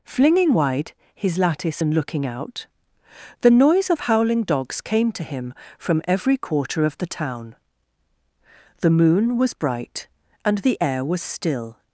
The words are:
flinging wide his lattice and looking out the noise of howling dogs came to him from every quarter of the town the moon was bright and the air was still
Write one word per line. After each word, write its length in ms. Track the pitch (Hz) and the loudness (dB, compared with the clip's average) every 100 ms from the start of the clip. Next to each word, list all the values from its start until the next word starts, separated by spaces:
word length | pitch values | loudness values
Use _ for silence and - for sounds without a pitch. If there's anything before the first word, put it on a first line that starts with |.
flinging 520 | - - 285 349 349 | -6 2 4 6 4
wide 400 | 190 143 131 - _ _ | 4 2 0 -4 _ _
his 220 | _ 190 170 | _ -2 2
lattice 460 | 180 151 170 - | 0 0 -4 0
and 140 | 156 | 2
looking 320 | 156 - 156 135 | 2 0 -4 -4
out 400 | 120 - - - _ _ _ _ - - - | -6 -8 -12 -18 _ _ _ _ -20 -20 -2
the 100 | 240 | 2
noise 380 | 240 285 359 381 | 4 4 2 0
of 120 | 339 | -4
howling 420 | - 220 226 233 | 0 0 0 -2
dogs 380 | 190 139 127 - | -2 -4 -4 -12
came 300 | - 220 233 | -4 -2 -2
to 100 | - | -4
him 320 | 156 135 123 - - - | -8 -8 -8 -12 -20 -10
from 240 | - 160 | -2 -2
every 320 | - 185 262 269 | 0 0 0 0
quarter 480 | - 151 135 160 | 0 -2 -2 0
of 120 | 156 - | -2 -2
the 80 | 175 | -8
town 480 | - 147 120 113 - _ _ _ _ _ _ _ _ _ - _ _ | -6 -6 -6 -12 -16 _ _ _ _ _ _ _ _ _ -20 _ _
the 100 | 170 | 2
moon 460 | 165 165 175 233 240 | 4 4 4 2 0
was 180 | 254 | -2
bright 540 | - 139 120 - - - _ _ _ | 0 -4 -4 -8 -14 -16 _ _ _
and 160 | 208 208 | -2 0
the 180 | 262 - | 0 0
air 240 | 147 131 | -2 -2
was 160 | 135 175 | -2 -4
still 560 | - - 165 131 113 107 _ | -6 -4 -2 -2 -6 -14 _